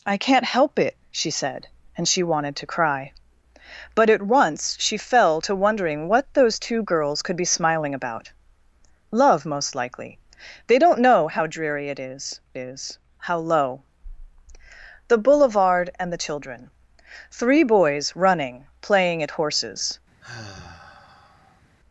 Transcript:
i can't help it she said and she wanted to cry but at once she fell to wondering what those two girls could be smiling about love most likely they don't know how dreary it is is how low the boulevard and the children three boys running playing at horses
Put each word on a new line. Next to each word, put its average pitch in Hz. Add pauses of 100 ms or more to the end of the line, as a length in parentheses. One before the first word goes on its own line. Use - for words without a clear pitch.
i 202
can't 254
help 254
it 151 (140)
she -
said 131 (280)
and 170
she 185
wanted 147
to -
cry 139 (800)
but 220
at 202
once 202
she -
fell 180
to 202
wondering 185
what 240
those 247
two 226
girls 151
could -
be 175
smiling 160
about 123 (800)
love 226
most 143
likely 123 (480)
they 240
don't 320
know 202
how 165
dreary 147
it 139
is 131 (180)
is 127 (220)
how 175
low 151 (1200)
the 233
boulevard 208
and 180
the 170
children 139 (580)
three 269
boys 165
running 156 (160)
playing 180
at 147
horses - (1900)